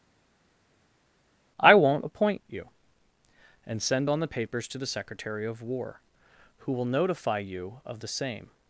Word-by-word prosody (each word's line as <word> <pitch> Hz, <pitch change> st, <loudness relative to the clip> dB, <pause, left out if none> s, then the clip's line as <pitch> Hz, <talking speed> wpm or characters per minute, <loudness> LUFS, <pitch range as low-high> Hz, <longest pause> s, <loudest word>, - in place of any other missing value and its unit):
I -, -, +12 dB
won't 145 Hz, -7 st, +5 dB
appoint 205 Hz, +7 st, -1 dB
you, -, -, -11 dB, 1.0 s
and 110 Hz, -2 st, -7 dB
send 135 Hz, +5 st, +1 dB
on 145 Hz, +2 st, +1 dB
the 165 Hz, -, -2 dB
papers 120 Hz, -3 st, -6 dB
to 130 Hz, -, -9 dB
the 135 Hz, -, -7 dB
Secretary 105 Hz, 0 st, -6 dB
of 115 Hz, +1 st, -7 dB
War, 120 Hz, +2 st, -8 dB, 0.6 s
who 135 Hz, -, -5 dB
will 125 Hz, -1 st, -3 dB
notify 135 Hz, -, -1 dB
you 95 Hz, +1 st, -10 dB
of 120 Hz, -3 st, -12 dB
the -, -, -12 dB
same. -, -, -6 dB
125 Hz, 145 wpm, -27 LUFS, 110-140 Hz, 1.0 s, I